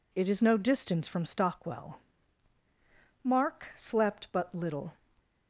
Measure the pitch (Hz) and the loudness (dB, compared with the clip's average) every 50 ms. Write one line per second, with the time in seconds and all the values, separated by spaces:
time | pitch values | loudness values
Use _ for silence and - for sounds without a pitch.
0 | _ _ _ 185 185 185 208 196 233 226 226 214 190 247 277 - - - 180 165 | _ _ _ -2 0 0 2 4 6 4 4 4 4 2 2 2 0 -2 -2 -2
1 | 151 - - 180 165 - - - 196 175 - - - 170 127 - 147 - 151 - | -2 -2 -4 -4 -4 -4 0 0 0 0 0 -4 -10 -10 -10 -10 -12 -14 -16 -18
2 | _ _ _ _ _ _ _ _ _ _ _ _ _ _ _ _ _ _ _ - | _ _ _ _ _ _ _ _ _ _ _ _ _ _ _ _ _ _ _ -20
3 | _ _ _ _ _ 254 254 254 269 320 - - - - - - - - - 220 | _ _ _ _ _ 2 2 2 2 0 -4 -8 -20 -18 -14 -10 -8 -2 2 2
4 | 220 202 202 - - - - 180 175 - - 170 170 165 156 143 139 165 - _ | 2 2 0 -6 -16 -4 -4 -4 -4 -2 -6 -6 -4 -4 -4 -6 -8 -10 -14 _
5 | _ _ _ _ _ _ _ _ _ | _ _ _ _ _ _ _ _ _